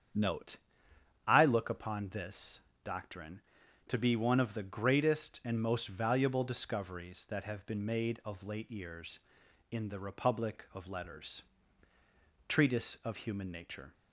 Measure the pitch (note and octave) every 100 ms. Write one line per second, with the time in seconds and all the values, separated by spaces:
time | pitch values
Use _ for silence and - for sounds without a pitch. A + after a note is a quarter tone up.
0 | _ G#2 G#2 D#2+ - - _ _ _ -
1 | _ _ - B2+ D#3 A#2 - A2+ A2 G#2
2 | G2 G2+ F2+ - - - _ _ G2 F#2
3 | - F2+ D#2+ F#2+ _ _ _ _ - A#2+
4 | A#2+ A#2 A#2 B2+ A#2 G#2+ F#2+ G#2+ A#2 C#3
5 | D#3 D#3 - - A#2+ A2+ A2+ A#2 - F#2+
6 | A2+ B2+ C3+ B2+ B2 A#2+ - G#2+ F#2 F2+
7 | F2+ F#2 - G2+ G2+ G#2 - G#2+ G#2 A2+
8 | A2+ A2+ G#2+ F#2+ G2 G#2+ A2 A2 E2+ E2+
9 | E2 - _ _ _ _ _ A#2 G#2+ G2
10 | G2 - B2+ A#2 A2 - - G2 F#2 F#2+
11 | F2 D2+ - - - _ _ _ _ _
12 | _ _ _ _ - - C#3+ A#2+ - -
13 | A#2 G#2+ - G2 F#2+ E2+ E2+ - C2+ _
14 | _